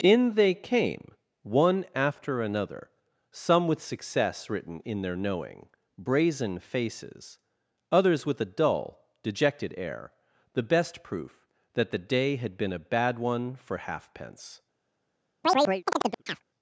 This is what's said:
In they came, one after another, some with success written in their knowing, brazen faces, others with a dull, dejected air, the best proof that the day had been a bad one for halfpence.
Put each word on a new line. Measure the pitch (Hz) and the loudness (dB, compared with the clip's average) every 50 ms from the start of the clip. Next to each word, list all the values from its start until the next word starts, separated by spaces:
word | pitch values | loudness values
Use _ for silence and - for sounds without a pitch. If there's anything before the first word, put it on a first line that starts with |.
In | - 180 214 247 247 240 214 | 8 8 6 6 6 2 4
they | 214 208 190 175 | 4 4 4 2
came, | 180 - - 240 240 170 95 69 - - - - _ _ _ _ _ _ | 0 -4 -2 0 0 0 0 -2 -6 -12 -20 -20 _ _ _ _ _ _
one | 104 107 135 160 180 190 190 180 - - | 0 2 4 4 4 2 0 -4 -4 -2
after | 131 135 143 139 - - - 135 120 | -2 0 0 -2 -4 -6 -4 -4 -2
another, | 113 104 104 104 98 78 67 - - _ _ _ _ _ _ _ _ _ | -2 -2 0 -2 -2 -4 -8 -14 -16 _ _ _ _ _ _ _ _ _
some | - - - - 170 175 175 | -20 -6 2 4 4 6 6
with | 165 156 - | 2 0 -2
success | - - 127 - - - - 139 110 92 85 - - - | -4 -10 -10 -10 -10 -4 0 0 0 0 -2 -6 -8 -6
written | 110 92 - 82 85 80 | -6 -6 -6 -8 -12 -10
in | - - 107 101 95 | -8 -6 -4 -4 -2
their | 92 90 | -4 -4
knowing, | 90 98 101 95 85 73 50 50 50 - _ _ _ _ _ _ | -2 -2 -2 -4 -4 -6 -8 -14 -18 -20 _ _ _ _ _ _
brazen | - 87 127 127 147 165 170 151 131 123 101 90 | -10 -2 0 2 2 2 2 0 -2 -4 -4 -4
faces, | 87 - - - 127 120 110 - - - - - - - - - _ _ _ _ _ _ _ _ _ _ _ | -6 -8 -6 -4 -2 -2 -2 -6 -10 -16 -16 -16 -18 -20 -20 -20 _ _ _ _ _ _ _ _ _ _ _
others | 160 180 190 185 170 139 - | 2 4 6 6 2 2 0
with | 147 135 - | -2 -2 -2
a | 113 | -2
dull, | 92 - - 156 139 92 76 52 - - _ _ _ _ _ - | -4 0 2 2 2 2 0 -2 -8 -14 _ _ _ _ _ -6
dejected | 113 101 - 147 143 - - 110 87 - | -6 0 2 2 2 2 0 -8 -8 -6
air, | - 92 80 62 55 53 - _ _ _ _ _ _ _ _ _ | -8 -8 -8 -8 -10 -12 -16 _ _ _ _ _ _ _ _ _
the | 127 113 | -4 0
best | 107 165 170 170 - - - - | 2 2 2 2 0 -8 -18 -12
proof | - 107 85 69 67 _ _ _ _ _ _ _ _ _ | -8 -8 -8 -8 -10 _ _ _ _ _ _ _ _ _
that | 123 113 - | -2 0 0
the | - 101 | -2 -6
day | 87 - 127 127 131 139 143 | -2 0 0 0 2 0 -2
had | 123 123 104 90 | -2 -4 -8 -4
been | 98 107 95 | -4 -2 -2
a | 92 87 | -2 -6
bad | 78 _ 117 117 120 123 123 117 | -4 _ 0 0 0 0 -2 -2
one | 117 123 120 120 123 123 131 | -2 -2 -2 -2 -4 -6 -8
for | 131 _ - 98 87 | -12 _ -8 -8 -8
halfpence. | - - 82 80 - _ _ - 69 57 50 - - - - - _ _ _ _ _ _ _ _ _ _ _ _ _ _ _ _ - 320 370 - 294 - 190 190 175 - - 294 - 226 - _ _ - 160 - _ _ _ _ | -6 -8 -10 -10 -10 _ _ -16 -16 -16 -16 -18 -20 -20 -20 -20 _ _ _ _ _ _ _ _ _ _ _ _ _ _ _ _ 2 4 4 6 4 4 2 0 -2 -2 -2 0 -2 -2 -4 _ _ -10 -10 -10 _ _ _ _